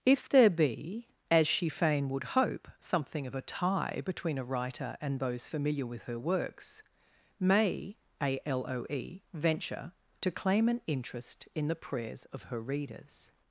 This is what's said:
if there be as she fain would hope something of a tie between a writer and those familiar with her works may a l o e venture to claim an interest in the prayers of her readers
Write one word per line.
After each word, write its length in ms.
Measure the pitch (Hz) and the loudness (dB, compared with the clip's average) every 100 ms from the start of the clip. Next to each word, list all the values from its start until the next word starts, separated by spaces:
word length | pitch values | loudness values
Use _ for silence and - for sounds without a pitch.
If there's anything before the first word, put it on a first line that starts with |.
if 220 | - 269 - | 4 4 6
there 220 | 277 226 | 8 8
be 600 | 165 147 117 147 220 - _ _ | 6 2 2 -6 -8 -10 _ _
as 180 | 165 156 | 4 4
she 220 | - 165 | 2 -2
fain 400 | - 160 147 139 | 2 2 2 0
would 140 | 135 | -2
hope 440 | 135 262 214 - - - | 0 2 2 -2 -10 -12
something 480 | - 175 139 151 131 | -2 -2 -2 -6 -4
of 80 | |
a 60 | 131 | -6
tie 600 | - - 180 190 64 - | -6 -2 0 0 -2 -4
between 360 | 139 - 170 139 | -4 -4 -2 -2
a 40 | |
writer 540 | 123 127 127 - 123 - | -2 -2 -2 -4 -6 -4
and 200 | 147 135 | -4 0
those 280 | 131 123 - | 0 -2 -4
familiar 380 | 147 147 147 | -2 0 0
with 180 | 123 117 | -4 -6
her 140 | - 117 | -6 -4
works 640 | 139 185 123 - - - - _ _ _ _ _ | 0 0 -2 -6 -10 -10 -14 _ _ _ _ _
may 580 | 185 202 214 143 156 - _ _ | 4 4 4 -2 -6 -12 _ _
a 180 | 139 135 | 0 0
l 200 | - 131 - | 0 -2 0
o 180 | 127 - | -4 -4
e 320 | 143 123 175 _ | -6 -6 -12 _
venture 600 | 156 160 156 - - 139 _ _ _ | -2 0 0 -4 -6 -8 _ _ _
to 100 | 185 | -4
claim 380 | - 190 202 226 | 0 2 4 2
an 120 | 240 - | 0 -2
interest 600 | 135 120 120 - - - | -2 -2 -8 -8 -10 -6
in 140 | 156 147 | -2 -2
the 80 | |
prayers 500 | 160 - 131 117 123 | -2 -4 -4 -4 -8
of 180 | - - | -10 -12
her 140 | - 120 | -6 -6
readers 720 | 113 143 143 - - - - _ _ | -2 -4 -4 -10 -12 -14 -14 _ _